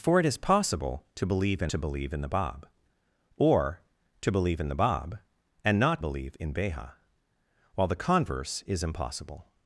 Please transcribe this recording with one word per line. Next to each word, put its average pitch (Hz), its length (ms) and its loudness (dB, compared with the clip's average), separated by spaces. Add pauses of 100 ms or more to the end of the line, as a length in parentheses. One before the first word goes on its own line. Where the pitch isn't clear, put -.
For 175 180 4
it 175 60 4
is 139 100 2
possible 90 760 0
to - 140 -2
believe 95 340 2
in 80 100 0
To 73 80 -2
believe 71 380 -4
in 73 80 -4
the 71 60 -6
Bab, 78 380 -4 (720)
or 87 460 2 (400)
to 113 100 2
believe 90 280 2
in 76 100 -2
the 69 40 -2
Bab 95 440 -2 (440)
and 104 160 4
not 151 220 2
believe 69 420 -6
in 78 120 -4
Beha, 76 420 -4 (840)
while 95 100 2
the 90 80 0
converse 85 720 0
is 98 160 -2
impossible. 78 640 -6 (200)